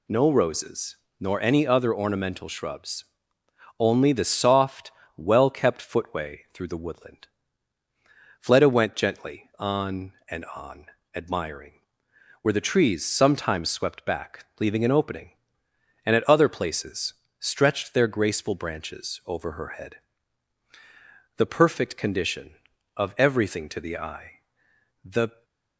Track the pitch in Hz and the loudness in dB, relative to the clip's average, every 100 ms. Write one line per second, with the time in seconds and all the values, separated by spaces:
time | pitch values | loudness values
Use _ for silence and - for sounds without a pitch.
0 | - 107 151 131 85 76 - - - - | -2 2 4 4 2 -2 -8 -10 -12 -14
1 | _ _ 95 101 110 147 143 127 123 101 | _ _ -2 0 2 2 2 2 2 -2
2 | 104 98 95 90 87 - 80 71 - - | -2 -2 -4 -6 -12 -8 -8 -8 -10 -12
3 | - _ _ _ _ _ - _ 113 120 | -14 _ _ _ _ _ -20 _ 2 6
4 | 143 123 87 - 123 135 135 - - _ | 4 2 0 4 6 6 4 -4 -20 _
5 | _ - 82 113 135 - 127 - - 120 | _ -8 4 6 4 4 0 0 -2 -2
6 | - 80 73 73 _ - 90 87 85 - | -2 -8 -8 -12 _ -12 -8 -6 -8 -12
7 | 80 - - _ _ _ _ _ _ _ | -18 -20 -20 _ _ _ _ _ _ _
8 | _ _ - _ - 127 143 120 107 - | _ _ -20 _ 4 6 8 6 0 0
9 | 101 92 76 73 _ - 101 101 98 95 | -2 -2 -12 -14 _ -8 -4 -4 -4 -6
10 | 92 _ - 98 - - 71 71 - _ | -10 _ -12 -12 -10 -14 -14 -18 -20 _
11 | _ 90 85 90 80 71 71 _ _ _ | _ -14 -4 -4 -4 -10 -18 _ _ _
12 | _ _ _ _ 110 104 - 196 143 82 | _ _ _ _ 0 0 0 2 2 2
13 | - - 139 143 - 95 80 - 92 - | -2 -2 -2 -2 -2 -4 -4 -4 -6 -6
14 | - 82 - - - _ 107 110 117 143 | -6 -6 -8 -20 -20 _ -4 -2 0 0
15 | - 80 82 _ _ _ _ _ _ _ | -2 -10 -16 _ _ _ _ _ _ _
16 | - 113 - 151 143 - 87 - - - | 0 2 6 6 6 2 -4 -4 -8 -8
17 | - _ _ _ - - 139 - - 127 | -10 _ _ _ -6 2 2 2 -2 0
18 | 117 107 107 - - 92 85 78 - - | 0 2 0 0 -4 -4 -6 -8 -12 -12
19 | - - - 85 85 80 76 - - - | -12 -12 -8 -6 -6 -8 -10 -10 -16 -18
20 | _ _ _ _ _ _ _ - - - | _ _ _ _ _ _ _ -20 -20 -20
21 | - - _ - - - 165 - 127 - | -20 -20 _ -2 -2 4 2 2 -6 -4
22 | 110 95 82 - 69 _ _ _ _ - | -4 -2 -4 -6 -14 _ _ _ _ -6
23 | 98 - 139 127 101 87 76 - 82 82 | -4 2 2 2 -2 -4 -10 -10 -8 -8
24 | 80 73 - - _ _ _ _ _ _ | -10 -12 -18 -20 _ _ _ _ _ _
25 | 95 117 113 _ _ _ _ | -4 -2 -2 _ _ _ _